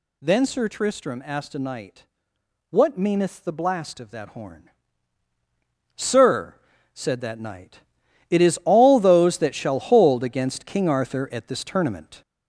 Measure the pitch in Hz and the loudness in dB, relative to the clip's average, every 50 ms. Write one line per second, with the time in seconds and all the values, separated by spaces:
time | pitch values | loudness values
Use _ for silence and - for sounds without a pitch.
0 | _ _ _ _ 139 151 185 240 269 262 - 269 233 208 - - 214 208 - - | _ _ _ _ -2 0 0 0 0 -2 -2 -4 -4 -6 -4 -4 -6 -6 -6 -8
1 | - 151 123 123 139 151 143 147 143 - - 147 131 131 131 117 104 90 _ - | -10 -10 -10 -10 -10 -8 -8 -8 -8 -8 -8 -8 -8 -6 -8 -10 -14 -18 _ -20
2 | _ _ _ _ _ _ _ _ _ _ _ _ _ _ - 196 277 330 190 185 | _ _ _ _ _ _ _ _ _ _ _ _ _ _ 2 2 2 2 0 -2
3 | 190 208 202 202 196 180 - - _ 180 156 143 165 180 185 175 151 - - - | -2 -2 0 -2 -2 -4 -6 -10 _ -10 -8 -4 -4 -4 -4 -4 -10 -14 -16 -18
4 | 120 104 117 113 104 95 _ 117 107 95 82 76 80 _ _ _ _ _ _ _ | -18 -16 -14 -14 -14 -14 _ -16 -16 -16 -16 -20 _ _ _ _ _ _ _ _
5 | _ _ _ _ _ _ _ _ _ _ _ _ _ _ _ _ _ _ _ - | _ _ _ _ _ _ _ _ _ _ _ _ _ _ _ _ _ _ _ -12
6 | - - - 262 269 220 135 107 85 - _ _ _ _ _ _ _ _ _ - | -8 0 4 4 4 4 4 -2 -6 -10 _ _ _ _ _ _ _ _ _ -8
7 | - 151 127 123 123 113 113 113 113 110 95 90 92 _ - - _ _ _ _ | -6 -6 -6 -6 -8 -12 -10 -10 -12 -12 -12 -14 -20 _ -20 -20 _ _ _ _
8 | _ _ _ _ _ _ 175 170 175 175 - - _ 160 190 226 247 269 277 247 | _ _ _ _ _ _ 2 4 4 2 2 0 _ 2 4 6 6 6 6 6
9 | 190 190 175 175 175 175 170 - 165 139 - - - 156 135 127 - - 240 233 | 6 6 6 6 4 2 0 0 -4 -4 -4 -4 -4 -4 -4 -4 0 4 4 6
10 | 190 147 131 120 131 127 - 135 131 131 - - - - - 202 190 165 143 135 | 6 6 4 0 -4 -6 -4 -4 -4 -4 -6 -8 -16 -8 -4 -2 0 0 0 0
11 | 131 - - 131 135 - - 117 - _ 131 - - - - 190 175 131 101 82 | -2 -4 -6 -8 -8 -8 -10 -12 -10 _ -10 -10 -10 -6 -4 -2 -2 -2 -4 -8
12 | 78 _ - - _ _ _ _ _ | -14 _ -20 -20 _ _ _ _ _